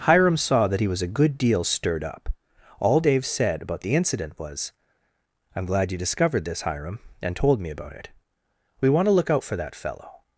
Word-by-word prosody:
Hiram 180 +2 +6
saw 155 - +3
that 95 0 -1
he 110 - +1
was 90 -1 -2
a 90 +5 -6
good 145 -1 +3
deal 115 -9 +2
stirred 80 -1 0
up, 70 -4 -9 0.5
all 155 +5 +4
Dave 140 -5 +3
said - - -1
about - - -7
the 145 - 0
incident 85 - -2
was: 75 -3 -6 0.9
"I'm 95 - -4
glad 95 0 0
you 90 - -4
discovered 95 - 0
this, 85 0 -5
Hiram, 80 - -6 0.2
and 90 0 -4
told 140 +4 +3
me 85 -4 -7
about 75 - -11
it. - - -15 0.7
We 135 - +3
want 165 +8 +4
to 205 - +6
look 175 -3 +2
out 150 -4 +2
for - - -5
that - - -7
fellow." - - -11
100 Hz, 210 wpm, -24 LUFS, -, 0.9 s, Hiram